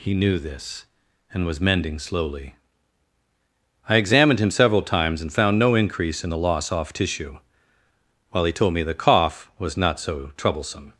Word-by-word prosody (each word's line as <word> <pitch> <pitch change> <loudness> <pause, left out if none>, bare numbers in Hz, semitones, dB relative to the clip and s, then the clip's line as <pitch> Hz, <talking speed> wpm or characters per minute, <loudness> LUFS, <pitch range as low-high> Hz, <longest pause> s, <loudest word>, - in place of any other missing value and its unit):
He 100 - -2
knew 95 -1 +1
this, 75 -6 -11 0.5
and 90 -2 -3
was 80 -2 -5
mending 85 -5 0
slowly; 70 -3 -6 1.3
I 110 - +6
examined 130 +4 +6
him 105 -2 +2
several 105 -1 +4
times 80 0 -1
and 80 -1 -9
found 105 -3 +3
no 120 +1 +4
increase 90 -7 -1
in 90 - -5
the 80 - -4
loss 85 -2 -1
off - - -4
tissue, - - -5 0.9
while 90 - 0
he 85 - +1
told 95 0 0
me 85 -1 -1
the 80 +1 -4
cough - - +2
was - - -7
not - - +1
so 70 +1 -8
troublesome." - - -5
90 Hz, 170 wpm, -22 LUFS, 80-100 Hz, 1.3 s, I